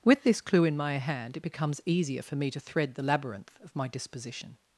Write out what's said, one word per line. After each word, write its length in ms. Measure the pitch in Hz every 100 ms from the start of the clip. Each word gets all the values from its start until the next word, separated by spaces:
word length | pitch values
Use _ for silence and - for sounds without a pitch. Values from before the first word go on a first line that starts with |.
With 200 | 226 277
this 180 | 254 208
clue 220 | - 180
in 120 | 165
my 220 | 147 147 139
hand 400 | 131 135 120 147
it 60 |
becomes 400 | 160 - 151 139
easier 360 | - 170 143 127
for 160 | - 139
me 140 | 139
to 80 | 135
thread 340 | - 165 147
the 80 | 123
labyrinth 560 | 139 143 139 101 - _
of 140 | 170
my 140 | 151 131
disposition. 680 | 127 - 131 120 - 110 120 _